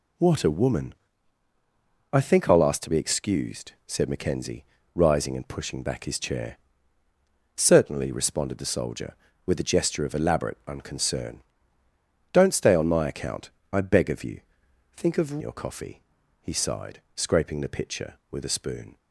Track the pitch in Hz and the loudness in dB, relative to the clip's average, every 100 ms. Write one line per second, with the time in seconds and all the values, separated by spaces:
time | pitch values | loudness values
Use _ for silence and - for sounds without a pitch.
0 | _ _ 175 151 80 76 131 80 64 - | _ _ 2 4 0 2 0 0 -4 -14
1 | _ _ _ _ _ _ _ _ _ _ | _ _ _ _ _ _ _ _ _ _
2 | _ 139 - 185 - 85 73 - - 78 | _ 0 4 2 6 6 6 0 -2 -2
3 | 71 - - 87 58 - - _ - - | 0 -4 -2 -2 -2 -10 -18 _ -10 -4
4 | 71 69 76 67 64 58 _ _ _ - | -2 -2 -4 -4 -6 -12 _ _ _ 2
5 | 82 73 69 65 - - - 65 64 62 | 4 4 0 -8 -8 -10 -8 -8 -8 -8
6 | - - - 64 58 - _ _ _ _ | -8 -8 -6 -6 -8 -14 _ _ _ _
7 | _ _ _ _ _ - - 165 - 71 | _ _ _ _ _ -2 6 6 6 -4
8 | 67 62 - 78 69 62 - - 60 57 | -4 -2 -2 -2 -4 -6 -6 -4 -6 -8
9 | - _ _ _ - 85 - 90 - - | -12 _ _ _ -2 -2 2 2 0 -2
10 | 73 73 82 78 52 - - 71 - 71 | -4 0 2 2 -2 -8 -12 -12 -10 -6
11 | - 69 58 58 _ _ _ _ _ _ | -4 -4 -8 -14 _ _ _ _ _ _
12 | _ _ _ 175 190 - 120 87 80 82 | _ _ _ 6 6 6 6 6 4 2
13 | 73 - 65 52 - _ _ 98 95 98 | 0 -4 -8 -8 -12 _ _ -4 4 4
14 | 76 67 60 50 _ _ _ _ _ - | 4 -4 -6 -10 _ _ _ _ _ -4
15 | 170 170 147 147 - - - - - - | -2 -2 -4 -6 -10 -8 -10 -10 -14 -16
16 | _ _ _ _ - 80 - 52 50 - | _ _ _ _ -8 -6 -4 -6 -10 -18
17 | _ - - 85 73 76 69 - - - | _ -10 2 2 2 -4 -6 -6 -6 -8
18 | - - _ 71 67 - - 62 52 _ | -10 -14 _ -10 -6 -6 -6 -8 -12 _
19 | _ | _